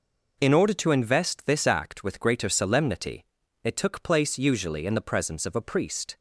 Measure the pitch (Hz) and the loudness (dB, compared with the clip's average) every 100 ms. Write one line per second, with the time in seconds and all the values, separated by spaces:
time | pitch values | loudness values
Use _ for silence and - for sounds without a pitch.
0 | _ _ _ _ 135 147 208 208 165 139 | _ _ _ _ 4 6 4 2 2 2
1 | 113 139 180 - - 151 131 90 73 - | 4 2 0 -4 -2 0 2 0 -2 -8
2 | 98 - 117 123 101 - 98 123 151 87 | -8 -2 0 0 0 0 2 2 2 -4
3 | - 57 _ _ _ _ 117 - 196 - | -8 -10 _ _ _ _ -6 -2 -4 -4
4 | - 160 147 - 135 117 87 78 85 107 | 0 0 0 0 0 0 -2 -4 -2 -2
5 | - 104 85 80 - 117 - 196 90 - | 0 -2 -2 -6 -4 -4 -4 -4 -4 -8
6 | - - | -10 -12